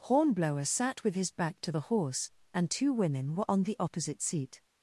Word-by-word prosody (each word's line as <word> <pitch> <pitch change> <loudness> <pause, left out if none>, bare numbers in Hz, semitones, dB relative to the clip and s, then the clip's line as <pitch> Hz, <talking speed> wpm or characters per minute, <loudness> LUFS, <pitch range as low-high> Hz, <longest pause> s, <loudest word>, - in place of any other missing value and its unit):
Hornblower 185 - +3
sat 250 - +1
with 215 - +2
his 185 -1 -1
back 175 -1 -3
to 175 - -3
the 160 -2 -1
horse, 155 - 0 0.2
and 175 -3 0
two 275 - +2
women 150 - 0
were 215 +5 -1
on 195 -1 +4
the 210 +2 -1
opposite 155 -4 -3
seat. 140 -7 -2
180 Hz, 200 wpm, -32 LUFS, 150-215 Hz, 0.2 s, on